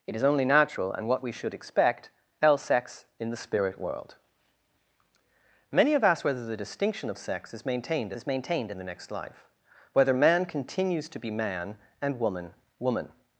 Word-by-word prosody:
It - - -6
is 110 - -4
only 140 -1 +4
natural, 140 -8 +4
and 110 +2 -5
what 130 +2 +1
we 125 -3 -5
should - - -6
expect - - +1 0.3
L 150 -1 +8
SEX 125 -2 -1
IN 115 0 -4
THE 120 - -5
SPIRIT 95 -3 -1
WORLD - - -7 1.6
Many 295 - +6
have 285 -7 +4
asked 170 -6 +5
whether 125 -4 -1
the 115 -1 -5
distinction 200 - -3
of - - -6
sex - - -6
is - - -12
maintained 125 -3 -2
is 120 - -11
maintained 130 -3 -2
in 100 - -8
the 95 - -9
next 90 -1 -10
life; - - -10 0.4
whether 135 -1 +6
man 175 +7 +5
continues 165 +2 -2
to - - -9
be 115 - -6
man 105 -2 -4 0.2
and 140 -2 -2
woman 90 -7 -3 0.3
woman. - - -1
130 Hz, 180 wpm, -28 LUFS, 110-150 Hz, 1.6 s, L